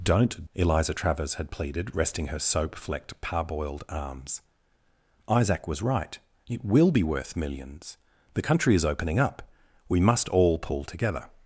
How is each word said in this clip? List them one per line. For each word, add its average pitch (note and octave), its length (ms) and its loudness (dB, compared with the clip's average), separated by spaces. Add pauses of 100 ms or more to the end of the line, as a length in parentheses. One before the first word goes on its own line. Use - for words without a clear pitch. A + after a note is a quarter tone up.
"Don't," F#2 500 2
Eliza D#2+ 400 2
Travers D#2 420 -2
had D2 160 -6
pleaded, D2+ 440 -6
resting D#2+ 320 0
her D2 120 -6
soap - 360 -2
flecked, - 460 -8
parboiled D2+ 680 -4
arms. C2+ 520 -8 (840)
"Isaac G#2+ 400 2
was D2+ 140 -4
right. A#2 380 -2 (280)
It A#2+ 160 -8
will C3 280 6
be A#2+ 120 2
worth D2 320 -4
millions. C#2 640 -8 (360)
The - 80 -2
country C#3+ 340 4
is E2 100 4
opening D#2 340 0
up. - 220 0 (480)
We F#2 100 4
must A2+ 300 4
all F2 300 4
pull C#2+ 240 -4
together." F2 480 -4 (140)